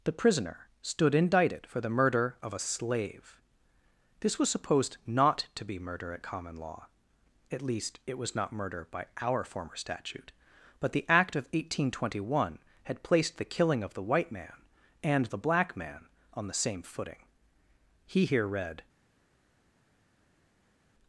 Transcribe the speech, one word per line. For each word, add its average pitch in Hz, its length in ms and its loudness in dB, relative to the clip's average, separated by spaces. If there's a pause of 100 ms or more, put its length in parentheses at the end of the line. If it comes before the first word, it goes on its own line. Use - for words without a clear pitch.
The - 80 0
prisoner 147 560 2 (140)
stood 147 320 2
indicted 170 540 4
for - 120 -4
the 113 100 -2
murder 123 520 4
of 104 140 -6
a 95 40 -6
slave. - 800 -4 (800)
This - 180 0
was - 100 4
supposed - 560 2
not 131 480 4
to - 120 -8
be 101 120 -6
murder 87 340 -8
at 87 120 -10
common 85 340 -8
law. 80 300 -12 (640)
At 135 100 -6
least, 123 440 -4
it 131 100 -6
was 123 180 -6
not 104 180 -2
murder 92 380 -6
by 90 160 -8 (140)
our 120 240 0
former - 320 -10
statute; - 560 -10 (460)
but - 140 -2
the 143 140 0
act 175 300 6
of 135 160 -4
eighteen 160 380 0
twenty 110 460 -4
one 90 240 0 (240)
had - 180 -6
placed 165 340 2
the - 80 -6
killing 156 400 2
of 92 80 -8
the 101 100 -8
white 120 300 0
man 87 220 -12 (480)
and 143 240 2
the 104 180 -6
black 170 320 2
man - 320 -12 (260)
on 107 140 -6
the 92 60 -8
same 98 280 -2
footing. - 440 -10 (840)
He 190 180 4
here 113 220 2
read 92 360 -4 (2250)